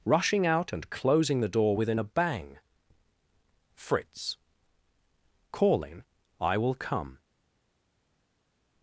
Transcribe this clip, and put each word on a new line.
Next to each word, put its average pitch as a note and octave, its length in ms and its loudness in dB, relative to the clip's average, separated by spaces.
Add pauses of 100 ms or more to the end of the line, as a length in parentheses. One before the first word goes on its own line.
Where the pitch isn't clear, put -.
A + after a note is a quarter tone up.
(Rushing F3 420 2
out E3 260 0
and D#2+ 160 -8
closing C#3+ 520 2
the G#2 140 -2
door G#2+ 220 4
within A2+ 240 0
a A2 60 -2
bang.) G2+ 560 -4 (1120)
FRITZ - 640 -6 (1120)
(Calling.) F2 540 0 (340)
I F2+ 200 0
will B2 160 0
come. C#2+ 460 -6 (1600)